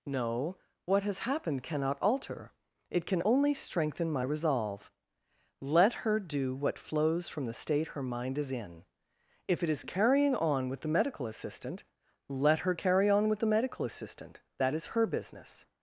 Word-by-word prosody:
"No, 135 Hz, +5 st, -2 dB, 0.3 s
what 195 Hz, +2 st, +3 dB
has 205 Hz, +4 st, -2 dB
happened 165 Hz, -, -1 dB
cannot 140 Hz, -1 st, -2 dB
alter 235 Hz, +7 st, -1 dB, 0.4 s
it 175 Hz, -2 st, -1 dB
can 180 Hz, -3 st, 0 dB
only 275 Hz, +8 st, +4 dB
strengthen 165 Hz, -, -2 dB
my 130 Hz, -5 st, -1 dB
resolve. 130 Hz, -8 st, -1 dB, 0.7 s
Let 170 Hz, -, +4 dB
her 215 Hz, 0 st, +3 dB
do 140 Hz, -8 st, -2 dB
what 140 Hz, +2 st, -2 dB
flows 160 Hz, +3 st, 0 dB
from 145 Hz, -4 st, -5 dB
the 115 Hz, -, -5 dB
state 150 Hz, +4 st, -1 dB
her 140 Hz, -, -7 dB
mind 125 Hz, +2 st, -4 dB
is 145 Hz, -3 st, -2 dB
in. 95 Hz, -10 st, -7 dB, 0.6 s
If 180 Hz, -1 st, +1 dB
it 165 Hz, -, +1 dB
is 150 Hz, -, 0 dB
carrying 260 Hz, +8 st, +3 dB
on 140 Hz, -, +1 dB
with 135 Hz, -, -6 dB
the 155 Hz, -, -4 dB
medical 155 Hz, -, +1 dB
assistant, 110 Hz, -1 st, -7 dB, 0.5 s
let 145 Hz, +3 st, +3 dB
her 180 Hz, -1 st, 0 dB
carry 190 Hz, +3 st, +3 dB
on 205 Hz, +1 st, +4 dB
with 215 Hz, -1 st, +1 dB
the 225 Hz, -, +1 dB
medical 220 Hz, +4 st, +1 dB
assistant; -, -, -9 dB, 0.2 s
that 130 Hz, +1 st, +2 dB
is 160 Hz, +6 st, -5 dB
her 230 Hz, 0 st, +3 dB
business. -, -, -7 dB
155 Hz, 170 wpm, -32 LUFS, 135-200 Hz, 0.7 s, only